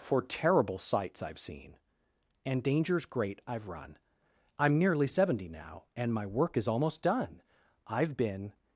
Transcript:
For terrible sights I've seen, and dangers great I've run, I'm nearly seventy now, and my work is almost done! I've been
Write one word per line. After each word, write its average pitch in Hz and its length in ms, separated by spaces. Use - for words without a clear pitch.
For 127 220
terrible 127 560
sights - 420
I've 80 180
seen, - 380
and 131 200
dangers 156 420
great 101 400
I've 113 220
run, 78 320
I'm 147 220
nearly 165 260
seventy 135 420
now, 80 360
and 120 160
my 110 140
work 120 320
is 110 100
almost 123 360
done! - 400
I've 135 320
been 101 360